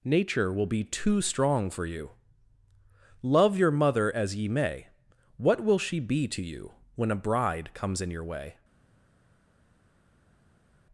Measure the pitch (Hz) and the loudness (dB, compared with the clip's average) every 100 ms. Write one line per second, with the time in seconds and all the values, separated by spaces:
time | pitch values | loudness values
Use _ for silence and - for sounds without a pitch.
0 | 123 160 196 127 95 95 98 113 104 - | 2 0 2 0 0 0 0 -2 -2 -2
1 | 214 208 - - 139 139 95 - 85 82 | 2 2 0 0 2 2 0 -4 -6 -6
2 | - - _ _ _ _ _ - - _ | -10 -18 _ _ _ _ _ -20 -20 _
3 | - - 127 151 208 196 175 147 147 117 | -20 -8 2 6 6 4 2 4 4 4
4 | 107 117 101 101 104 127 113 67 - _ | 0 0 -2 -2 -2 0 -2 -4 -14 _
5 | _ _ _ - 131 233 214 196 - 170 | _ _ _ 0 2 2 2 0 0 -6
6 | 113 139 135 - 85 67 50 - _ - | -2 -2 -2 -4 -8 -10 -14 -20 _ -4
7 | 113 101 101 117 113 82 80 - 98 92 | -2 0 0 0 0 -4 -8 -8 -4 -4
8 | 90 82 82 76 71 - _ _ _ _ | -4 -6 -8 -10 -10 -16 _ _ _ _
9 | _ _ _ _ _ _ _ _ _ _ | _ _ _ _ _ _ _ _ _ _
10 | _ _ _ _ _ _ _ _ _ | _ _ _ _ _ _ _ _ _